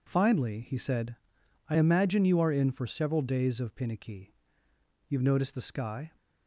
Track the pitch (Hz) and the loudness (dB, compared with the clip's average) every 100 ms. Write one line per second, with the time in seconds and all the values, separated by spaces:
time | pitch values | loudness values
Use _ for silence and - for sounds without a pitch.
0 | - 180 214 196 120 107 120 127 - 123 | -2 2 4 2 0 -4 -6 -6 -2 -2
1 | 117 117 _ _ _ _ - 160 160 170 | -4 -10 _ _ _ _ -2 2 4 4
2 | 196 202 185 175 165 143 135 127 120 - | 2 2 2 4 2 2 0 0 -8 -4
3 | 151 156 127 131 127 120 117 - 120 110 | -2 0 0 0 0 -2 -6 -6 -6 -6
4 | - 98 92 _ _ _ _ _ _ _ | -10 -14 -16 _ _ _ _ _ _ _
5 | _ 139 131 135 131 131 - - 113 110 | _ 0 2 2 -2 -6 -8 -8 -8 -8
6 | 156 _ _ _ | -12 _ _ _